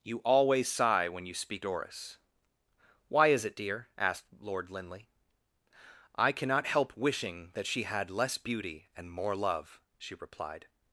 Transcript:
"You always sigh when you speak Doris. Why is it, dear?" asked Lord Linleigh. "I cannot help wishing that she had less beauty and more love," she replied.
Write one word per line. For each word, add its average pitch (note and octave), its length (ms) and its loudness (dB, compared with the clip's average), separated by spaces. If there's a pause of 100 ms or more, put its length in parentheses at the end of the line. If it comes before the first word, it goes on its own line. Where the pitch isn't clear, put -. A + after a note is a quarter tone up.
"You A2+ 160 -6
always C3+ 480 6
sigh G#2 420 2
when F2+ 160 -8
you F2+ 80 -8
speak - 320 -6
Doris. - 580 -6 (920)
Why D#3 180 6
is B2 180 4
it, - 100 -4
dear?" G#2 420 -6
asked F#2 280 0 (140)
Lord F#2 300 -4
Linleigh. F#2 380 -12 (1080)
"I B2+ 160 4
cannot C3+ 360 0
help - 280 2
wishing F#2+ 580 -2
that G2+ 140 -4
she A#2 160 -2
had G2+ 260 -4
less A2+ 280 -2
beauty F#2 580 -6
and F2 160 -12
more G2 240 -2
love," F2+ 460 -2 (160)
she - 180 -12
replied. D#2 520 -10 (240)